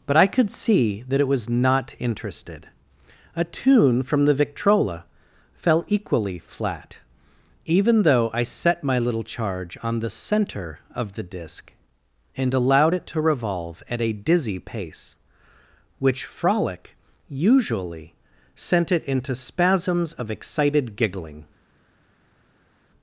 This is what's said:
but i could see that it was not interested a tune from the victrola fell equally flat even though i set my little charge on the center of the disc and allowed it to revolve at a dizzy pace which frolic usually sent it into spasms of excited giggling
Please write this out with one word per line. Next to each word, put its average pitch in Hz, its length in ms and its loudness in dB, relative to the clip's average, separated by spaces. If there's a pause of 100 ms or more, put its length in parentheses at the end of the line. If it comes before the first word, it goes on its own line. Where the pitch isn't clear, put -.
but 143 120 2
i 180 100 6
could 208 240 0
see 117 560 0
that 135 140 0
it 139 60 0
was 123 220 -2
not 131 500 0
interested 101 680 -6 (680)
a 170 80 -2
tune 156 600 4
from 143 220 2
the 147 80 6
victrola 139 720 0 (480)
fell 165 340 0
equally 113 520 0
flat - 580 -8 (680)
even 202 380 4
though 123 300 4
i 120 100 0
set - 400 0
my 131 160 2
little 117 240 -2
charge 92 600 -6
on 117 160 -2
the 110 100 -4
center 104 680 -4 (140)
of 107 200 -6
the 107 100 -8
disc 87 480 -12 (640)
and 131 180 0
allowed 135 420 4
it 175 140 -4
to 156 140 -4
revolve 104 680 -2
at 117 100 -4
a 117 140 0
dizzy 110 460 0
pace - 580 -8 (800)
which 131 260 0
frolic 170 720 -2 (320)
usually 120 880 0 (400)
sent 175 360 0
it 170 120 0
into 131 320 -2
spasms 175 800 0
of 113 180 -8
excited 139 640 -2
giggling 82 500 -4 (1600)